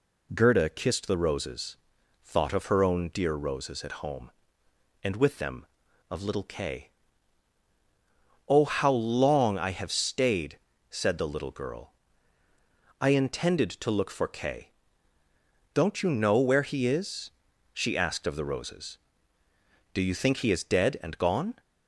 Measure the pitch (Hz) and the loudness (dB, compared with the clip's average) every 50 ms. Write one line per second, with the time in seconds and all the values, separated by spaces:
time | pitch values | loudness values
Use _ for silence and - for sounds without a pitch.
0 | _ _ _ _ _ _ 104 - 110 123 120 - 80 78 _ - - 127 117 - | _ _ _ _ _ _ 2 4 6 6 6 6 2 2 _ -2 -2 -2 -2 -2
1 | - - 98 85 85 80 73 69 - 69 62 - - - - _ _ _ _ _ | -2 -2 0 0 2 0 0 -2 -4 -8 -10 -12 -12 -12 -14 _ _ _ _ _
2 | _ _ _ _ _ - - - 76 73 101 95 - - 104 95 98 92 90 87 | _ _ _ _ _ -2 0 0 0 0 -2 -4 -2 0 2 4 4 2 2 0
3 | 87 82 _ 101 90 80 78 73 73 71 67 67 - - 71 - - 71 - - | -2 -4 _ -2 -2 -2 -2 -2 -4 -4 -6 -6 -8 -10 -12 -12 -12 -12 -10 -10
4 | - 76 69 65 60 60 _ _ _ _ _ _ _ _ _ _ _ _ _ _ | -10 -10 -10 -10 -14 -18 _ _ _ _ _ _ _ _ _ _ _ _ _ _
5 | - 98 95 107 135 139 - - - 69 64 62 - _ _ _ _ _ _ _ | -6 -6 0 2 2 0 2 -4 -8 -8 -8 -12 -18 _ _ _ _ _ _ _
6 | _ _ 90 87 98 101 101 104 95 - - - 101 80 65 65 - _ _ _ | _ _ -10 -6 -6 -4 -4 -4 -6 -8 -10 -8 -6 -6 -6 -8 -12 _ _ _
7 | _ _ _ _ _ _ _ _ _ _ _ _ _ _ _ _ _ _ _ _ | _ _ _ _ _ _ _ _ _ _ _ _ _ _ _ _ _ _ _ _
8 | _ _ _ _ _ _ _ _ _ - 139 147 151 - - - 151 139 135 120 | _ _ _ _ _ _ _ _ _ 4 4 4 6 4 0 2 2 2 2 2
9 | 110 113 117 123 131 139 151 143 123 107 98 90 82 95 95 - 98 82 - - | 0 0 2 4 4 6 6 4 4 4 2 0 -2 -4 -4 -4 -6 -6 -4 -4
10 | - - - - 131 127 107 90 76 71 - _ _ _ _ _ _ _ - - | -4 -4 0 0 2 2 2 0 -2 -6 -10 _ _ _ _ _ _ _ -12 -2
11 | - 101 87 78 87 76 76 76 73 67 - - 69 64 58 57 62 - _ _ | 0 0 0 0 -2 -4 -4 -6 -8 -8 -10 -10 -10 -10 -10 -12 -14 -18 _ _
12 | _ _ _ _ _ _ _ _ _ _ _ _ _ _ _ _ _ _ _ _ | _ _ _ _ _ _ _ _ _ _ _ _ _ _ _ _ _ _ _ _
13 | 131 139 139 139 135 127 - - - 175 180 160 117 85 - _ - 120 110 101 | 2 4 4 4 2 0 -2 0 0 0 2 2 0 -2 -2 _ -4 0 0 0
14 | 95 - - - 82 - - - - 73 62 57 - _ _ _ _ _ _ _ | 0 -2 -2 -4 -4 -4 -4 -8 -6 -6 -6 -8 -14 _ _ _ _ _ _ _
15 | _ _ _ _ _ _ _ _ _ _ _ _ _ _ _ 143 156 208 - - | _ _ _ _ _ _ _ _ _ _ _ _ _ _ _ 2 2 2 0 0
16 | - 185 143 107 107 104 104 123 135 123 131 143 143 - 143 139 123 120 135 165 | 0 0 2 4 4 4 6 6 6 4 4 2 2 0 -2 -2 0 0 0 0
17 | 202 - - - - - _ _ _ _ _ _ _ _ _ - - 120 69 82 | -2 -6 -10 -12 -14 -16 _ _ _ _ _ _ _ _ _ -4 -4 -2 0 0
18 | 90 82 - - - 85 71 76 76 71 69 62 60 - - 50 - - - _ | 0 -2 -2 -4 -4 -4 -4 -4 -4 -4 -4 -6 -6 -12 -14 -14 -16 -18 -18 _
19 | _ _ _ _ _ _ _ _ _ _ _ _ _ _ _ _ _ _ _ 98 | _ _ _ _ _ _ _ _ _ _ _ _ _ _ _ _ _ _ _ -2
20 | 95 92 90 - - 135 135 - - 113 92 85 - _ 104 92 95 131 - - | 0 0 -2 0 0 0 0 2 2 0 0 0 0 _ 2 2 2 2 0 -4
21 | - 82 82 _ 92 87 92 120 170 220 247 _ _ _ _ _ _ | -10 -12 -4 _ 0 2 2 0 -2 -4 -8 _ _ _ _ _ _